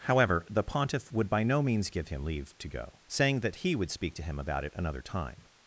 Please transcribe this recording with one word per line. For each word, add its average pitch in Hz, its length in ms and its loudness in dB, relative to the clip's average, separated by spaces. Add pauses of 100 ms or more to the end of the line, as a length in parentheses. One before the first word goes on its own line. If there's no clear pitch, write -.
However, 113 440 4
the 107 140 2
Pontiff 139 500 -2
would 110 180 0
by 107 140 2
no 135 180 2
means 113 300 2
give 80 160 -4
him 69 160 -6
leave 73 360 -6
to - 100 -10
go, 62 400 -10
saying 139 320 2
that 101 180 -2
he 180 180 0
would 92 140 0
speak - 260 -4
to - 60 -10
him 76 160 -4
about 71 260 -2
it 76 120 -6
another 76 260 -2
time. - 460 -8 (180)